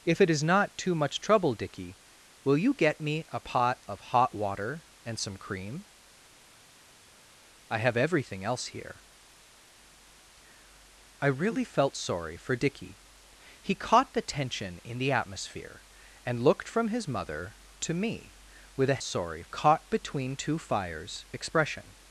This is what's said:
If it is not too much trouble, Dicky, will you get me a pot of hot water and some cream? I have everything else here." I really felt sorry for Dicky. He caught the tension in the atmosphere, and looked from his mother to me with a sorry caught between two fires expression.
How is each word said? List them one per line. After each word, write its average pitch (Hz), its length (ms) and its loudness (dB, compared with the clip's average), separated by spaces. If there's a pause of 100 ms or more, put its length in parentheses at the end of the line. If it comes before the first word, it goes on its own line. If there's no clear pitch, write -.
If 165 140 2
it 185 120 6
is 147 120 2
not 180 340 2
too 180 180 0
much 147 260 0
trouble, 185 320 4
Dicky, 92 440 -8 (460)
will 139 140 4
you 233 160 4
get 151 260 2
me 156 320 -2
a 120 80 -6
pot 123 480 0
of 101 220 -10
hot 123 240 6
water 104 520 -4 (200)
and 113 140 -6
some 98 180 -6
cream? 104 480 -8 (1800)
I 110 100 -2
have 113 180 2
everything 123 480 0
else 120 220 -4
here." - 360 -12 (2250)
I 143 60 2
really 208 380 0
felt - 320 0
sorry 85 400 -4
for - 180 -2
Dicky. - 460 -4 (600)
He 196 140 -2
caught - 400 4
the 233 80 0
tension 110 600 -6
in 120 140 -8
the 131 120 2
atmosphere, - 720 -4 (400)
and 123 200 -2
looked 170 240 6
from 226 200 0
his 220 200 -2
mother 95 480 -4 (240)
to - 120 -2
me 180 440 -4 (400)
with 135 120 4
a 131 140 0
sorry 85 480 -4
caught - 380 4
between 135 460 -2
two 156 240 -2
fires 87 720 -4
expression. - 640 -2 (160)